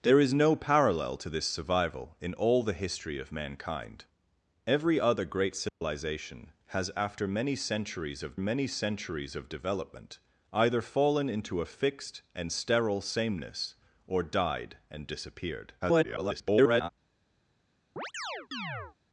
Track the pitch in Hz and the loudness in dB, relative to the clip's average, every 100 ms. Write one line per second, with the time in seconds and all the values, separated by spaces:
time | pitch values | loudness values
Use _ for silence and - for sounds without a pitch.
0 | 117 139 139 139 151 156 - 147 127 82 | 8 8 8 6 6 4 4 6 6 4
1 | 64 67 87 76 - - 82 90 85 65 | -2 -4 -4 -4 -2 -4 2 2 2 -2
2 | 64 - 87 - 110 123 110 85 92 - | -12 -8 -8 0 4 4 2 -2 -4 -4
3 | 80 69 67 78 71 69 - 78 55 - | -6 -6 -6 -6 -8 -8 -6 -6 -8 -16
4 | - _ _ _ _ _ - 147 165 156 | -20 _ _ _ _ _ 0 2 2 4
5 | 117 110 87 95 95 - - _ 78 76 | 4 2 0 0 0 0 -8 _ -4 -2
6 | 78 78 - 64 78 _ _ 95 92 92 | -4 -4 -8 -14 -18 _ _ -4 -2 -2
7 | 101 - 101 101 139 135 - 107 101 - | -4 -2 -2 0 -2 -4 -2 -2 -2 -6
8 | 78 69 73 82 98 127 135 - 104 104 | -6 -6 -8 -4 -2 -2 -2 -2 -2 -2
9 | - 78 69 76 67 76 87 98 - 60 | -6 -6 -6 -10 -8 -6 -2 -2 -4 -12
10 | 58 - _ _ _ 101 120 117 110 139 | -18 -20 _ _ _ 2 4 2 0 2
11 | 147 147 139 107 101 87 80 - 139 143 | 4 2 0 -4 -2 -2 -4 0 -2 -2
12 | - - _ - 85 - - 117 113 101 | -14 -16 _ -8 -6 -6 2 2 2 -2
13 | - 113 113 92 58 - - - _ _ | -2 -2 0 -2 -6 -10 -12 -12 _ _
14 | - 92 82 98 85 65 60 - _ 76 | -2 -2 0 0 2 -2 -8 -16 _ -12
15 | 73 71 - - 87 64 - _ 90 160 | -8 -8 -10 -8 -6 -6 -12 _ 2 4
16 | 160 - 101 92 - 107 135 117 85 _ | 2 -2 -4 -4 2 6 6 4 0 _
17 | _ _ _ _ _ _ _ _ _ - | _ _ _ _ _ _ _ _ _ -14
18 | - - 855 539 587 254 175 123 85 _ | -12 -10 -10 -10 -10 -8 -8 -8 -10 _
19 | _ | _